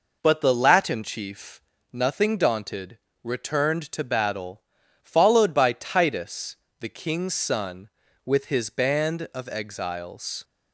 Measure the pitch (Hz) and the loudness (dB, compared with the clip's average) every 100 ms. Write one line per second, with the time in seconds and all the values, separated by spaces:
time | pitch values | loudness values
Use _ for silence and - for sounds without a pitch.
0 | _ _ 160 156 139 120 135 180 - 117 | _ _ 2 4 4 4 6 6 4 -4
1 | 107 - 98 101 - - _ _ _ 123 | -6 -8 -8 -10 -18 -20 _ _ _ -2
2 | 127 - 214 214 151 110 101 101 92 107 | -2 0 -2 2 2 0 -4 -10 -10 -16
3 | _ _ 117 123 - 151 151 160 151 - | _ _ -8 -6 -4 0 0 -2 -6 -8
4 | 131 120 104 98 90 101 _ _ _ _ | -2 0 0 -2 -8 -12 _ _ _ _
5 | _ 160 196 233 208 143 127 120 - 185 | _ 4 6 6 4 4 2 0 -2 2
6 | 170 104 87 - - - _ _ 113 - | 2 0 -8 -10 -12 -14 _ _ -12 -8
7 | 165 160 185 - - 117 95 90 104 _ | -6 -4 -4 -4 -2 -2 -4 -10 -18 _
8 | _ _ - 139 - 131 110 - 131 147 | _ _ 0 0 2 -4 -2 -2 0 0
9 | 156 165 165 131 123 110 104 104 90 87 | -2 -4 -8 -10 -8 -8 -8 -6 -6 -6
10 | 87 104 - - - _ _ | -10 -12 -10 -12 -14 _ _